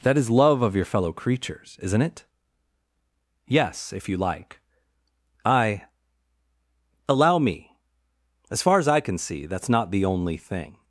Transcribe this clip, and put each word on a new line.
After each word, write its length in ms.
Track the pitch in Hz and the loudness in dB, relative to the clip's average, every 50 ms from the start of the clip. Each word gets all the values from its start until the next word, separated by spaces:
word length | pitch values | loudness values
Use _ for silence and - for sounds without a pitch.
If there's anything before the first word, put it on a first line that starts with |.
| - | 0
That 140 | 127 139 | 2 0
is 120 | 147 131 113 | 2 0 2
love 320 | 117 127 139 151 147 127 | 4 4 6 4 4 4
of 140 | 120 107 95 | 0 0 0
your 100 | 98 90 | 0 -2
fellow 280 | - - 104 92 82 82 | 0 -2 -2 -2 -2 -6
creatures, 640 | - - 120 127 127 - - - - - - - - | -4 -2 -2 -2 -2 -4 -12 -12 -14 -18 -20 -18 -10
isn't 200 | - 92 98 110 | -4 -2 0 0
it?" 240 | 143 170 - - _ _ _ _ _ _ _ _ _ _ _ _ _ _ _ _ _ _ _ _ _ _ _ _ _ | 0 -2 -4 -12 _ _ _ _ _ _ _ _ _ _ _ _ _ _ _ _ _ _ _ _ _ _ _ _ _
"Yes, 460 | - 120 151 135 87 - - - - 98 | 0 2 2 2 0 -4 -12 -14 -10 -12
if 160 | 95 - - | -10 -6 -4
you 80 | 95 | -2
like. 420 | 90 92 90 78 80 90 _ - _ _ _ _ _ _ _ _ _ _ _ _ _ _ _ _ _ _ | -2 -2 -2 -4 -6 -10 _ -20 _ _ _ _ _ _ _ _ _ _ _ _ _ _ _ _ _ _
I...." 400 | 110 131 127 117 107 104 98 - _ _ _ _ _ _ _ _ _ _ _ _ _ _ _ _ _ _ _ _ _ _ _ _ | 2 2 2 2 0 -2 -6 -10 _ _ _ _ _ _ _ _ _ _ _ _ _ _ _ _ _ _ _ _ _ _ _ _
"Allow 320 | - 139 131 151 165 180 170 | 0 2 4 4 4 4 2
me! 380 | 143 110 82 78 - _ _ _ _ _ _ _ _ _ _ _ _ _ _ _ _ _ | 2 0 -2 -4 -14 _ _ _ _ _ _ _ _ _ _ _ _ _ _ _ _ _
As 120 | - 110 | -8 -2
far 180 | - 185 190 196 | 2 2 2 4
as 80 | 151 | 4
I 120 | 147 147 151 | 2 2 2
can 180 | 147 - 95 | 0 -2 -6
see, 280 | 85 - - 85 71 71 | -6 -6 -8 -8 -10 -8
that's 240 | 80 95 90 - - | -8 -8 -8 -2 0
not 220 | 120 113 90 85 | 0 0 0 0
the 140 | 95 98 98 | -2 0 0
only 320 | 95 92 90 87 87 82 | 2 0 0 -2 -2 -4
thing. 400 | 80 - - 101 90 78 78 78 _ _ _ | -6 -8 -8 -8 -8 -8 -12 -18 _ _ _